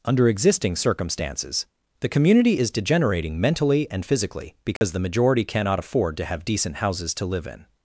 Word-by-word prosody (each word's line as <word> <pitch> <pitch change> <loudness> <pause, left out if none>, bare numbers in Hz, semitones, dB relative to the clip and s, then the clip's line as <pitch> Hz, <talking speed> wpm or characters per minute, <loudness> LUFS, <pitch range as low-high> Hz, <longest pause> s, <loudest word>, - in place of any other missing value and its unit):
'Under 125 0 +3
existing 110 - +3
circumstances - - -2 0.4
the - - -2
community 210 +10 +5
is 125 - 0
degenerating 100 - 0
mentally 145 - +2
and 95 -2 -5
physically 105 -5 -3
because - - -1
the 95 - -5
majority 120 +6 +2
cannot 100 -4 -1
afford 80 -1 -2
to 90 - -4
have 85 -1 -7
decent 105 0 -1
houses 90 -5 -2
to - - -5
live 95 -2 -5
in. - - -14
105 Hz, 170 wpm, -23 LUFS, 90-140 Hz, 0.4 s, community